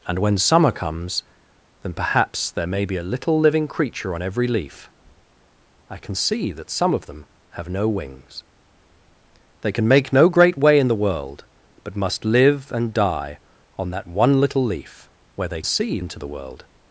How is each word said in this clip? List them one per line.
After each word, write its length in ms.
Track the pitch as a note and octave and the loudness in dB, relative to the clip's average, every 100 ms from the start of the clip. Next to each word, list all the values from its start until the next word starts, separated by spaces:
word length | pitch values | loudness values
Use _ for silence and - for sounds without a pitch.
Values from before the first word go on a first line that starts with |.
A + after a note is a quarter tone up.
| - | -4
And 120 | F2+ | 0
when 180 | G#2 G2+ | 2 2
summer 340 | - E3 D3 | 4 4 4
comes, 520 | - D#2+ D#2+ F2 - _ _ _ _ _ _ | 2 -6 -6 -8 -8 _ _ _ _ _ _
then 100 | F#2+ | -8
perhaps 580 | F2 - C3 - - - | -6 -2 0 0 -4 -8
there 160 | - E2+ | -4 -2
may 180 | G2 | -2
be 120 | G2 F#2 | -2 -4
a 60 | |
little 360 | F2 B2+ - D#3 | -4 -4 -2 2
living 280 | D#3 D#3 D3+ | 2 2 -4
creature 480 | - C#3+ - G2 | -4 -4 -4 -6
on 60 | E2+ | -4
every 260 | G2+ G#2+ B2 | -4 -2 0
leaf; 420 | A#2 C#2+ - - _ - _ _ _ _ _ _ _ _ | -2 -4 -14 -20 _ -20 _ _ _ _ _ _ _ _
I 80 | F#2 | -14
can 180 | - | -8
see 360 | F#2+ - A#3+ C3+ | -4 -2 -2 -4
that 180 | D#2+ D#2 | -6 -10
some 220 | - F3+ | -2 0
of 120 | B2 | 0
them 200 | - D2 D2 _ _ | -4 -16 -18 _ _
have 180 | - E2+ | -12 -6
no 180 | F#2 A2 | -2 0
wings; 560 | G2+ C#2 C2 - - _ _ _ _ _ _ _ _ _ _ _ _ | -2 -6 -14 -18 -20 _ _ _ _ _ _ _ _ _ _ _ _
they 100 | G#2+ | -4
can 160 | G2 A2+ | 0 4
make 240 | C#3 C3+ | 4 4
no 160 | C3 F#3 | 4 6
great 300 | E3+ F3 D#3+ | 6 6 6
way 220 | D3 D3 | 4 6
in 80 | B2+ | 4
the 140 | A2 | 2
world, 440 | G#2 E2 C#2 C#2+ - _ _ _ | 0 -2 -6 -12 -20 _ _ _
but 120 | - | -10
must 300 | G2+ F#2+ - | -4 -4 -2
live 460 | G#2+ A#2+ C3+ C#3+ C3+ | 2 6 6 4 -4
and 220 | A#2+ A#2 | -4 -2
die 440 | G#2+ G2 D#2 C#2+ D2 _ _ _ - | 0 0 0 -8 -12 _ _ _ -8
on 140 | F#2 | -6
that 160 | F#2 F#2+ | -6 -6
one 340 | F2 B2 C#3 | 2 4 4
little 240 | C3+ C#3 | 2 0
leaf 420 | B2 E2 - - - _ _ | -2 -4 -8 -20 -20 _ _
where 120 | - F2+ | -8 -6
they 140 | E2 | -4
see 360 | - - A#3 C3 | -4 -4 -2 -4
into 220 | F2+ - | -6 -8
the 60 | D2 | -10
world. 380 | C#2+ C2+ B1+ - _ _ | -10 -12 -14 -20 _ _